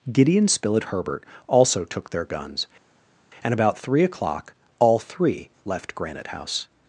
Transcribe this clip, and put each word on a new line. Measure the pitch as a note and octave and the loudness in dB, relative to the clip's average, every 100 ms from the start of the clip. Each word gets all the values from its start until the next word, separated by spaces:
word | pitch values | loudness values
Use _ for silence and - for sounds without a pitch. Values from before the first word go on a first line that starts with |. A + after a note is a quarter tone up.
| - | 0
Gideon | A#2 C3+ G3 G#3 | 4 4 4 2
Spilett | - G#2 G#2+ | 0 0 -2
Herbert | - G2 E2+ C#2+ - - - | -2 -6 -4 -8 -12 -20 2
also | B2 B2+ G2 | 4 4 2
took | E2+ - - | -4 -8 -6
their | F2 | -6
guns, | D#2+ D#2 C#2+ C#2+ - _ _ _ _ _ _ - | -6 -8 -10 -10 -10 _ _ _ _ _ _ -8
and | A#2 | -4
about | A#2 G#2+ - | 2 2 0
three | - C#3 | 0 2
o'clock | F3+ - F2 D2+ - _ _ _ | 2 0 -4 -4 -10 _ _ _
all | A#2 A2+ | 4 4
three | - - E3+ A#2+ - _ | -2 -2 -2 -2 -10 _
left | G2+ F2+ - | -8 -8 -8
Granite | - E2 C#2 - | -10 -10 -10 -12
House. | - D2 - - _ | -12 -8 -10 -10 _